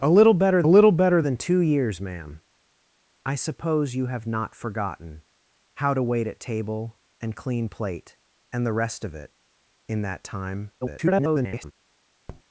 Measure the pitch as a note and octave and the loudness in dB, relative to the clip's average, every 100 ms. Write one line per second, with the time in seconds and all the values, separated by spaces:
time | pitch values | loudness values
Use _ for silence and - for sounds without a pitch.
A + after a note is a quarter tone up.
0 | C#3+ F#3 A3 F#3 F#3+ F#3 D#3 G3 G#3+ E3+ | 6 8 8 6 4 4 8 8 8 6
1 | F#3 F3 D3 B2 - F3+ E3 C#3+ A#2+ E2+ | 4 4 2 -2 0 2 4 2 0 -4
2 | F#2+ F2 D2+ D#2 _ _ _ _ _ _ | -8 -8 -12 -16 _ _ _ _ _ _
3 | _ _ C3 C#3 - - E3+ D#3 D3 B2 | _ _ -8 -6 -6 -6 -2 0 0 -2
4 | B2+ B2 A2 A2+ A2+ - A#2 G#2 G2+ - | -4 -4 -4 -4 -6 -8 -8 -6 -6 -8
5 | E2+ D#2 _ _ _ _ _ - C#3+ C3+ | -14 -16 _ _ _ _ _ -6 -2 0
6 | B2 A#2+ A2 - - A2 G#2+ G#2+ A2+ _ | 0 -2 -2 -8 -8 -6 -6 -8 -8 _
7 | _ _ A2 G#2+ C3+ A#2+ A2+ - G#2 F2 | _ _ -10 -8 -6 -4 -4 -6 -6 -6
8 | - _ _ _ _ B2 A#2+ A2 A2+ - | -12 _ _ _ _ -4 -2 -2 -4 -6
9 | G2 D2+ C#2+ _ _ _ _ _ - A2 | -10 -10 -16 _ _ _ _ _ -6 -4
10 | G2+ F#2 - G2 F#2+ G2 G#2 _ C3 C#2+ | -4 -8 -10 -8 -8 -8 -12 _ -12 -4
11 | E3+ F#3+ D#3 D3+ A#2+ A#2 - _ _ _ | 0 0 0 -2 -4 -8 -14 _ _ _
12 | _ _ - - _ | _ _ -20 -20 _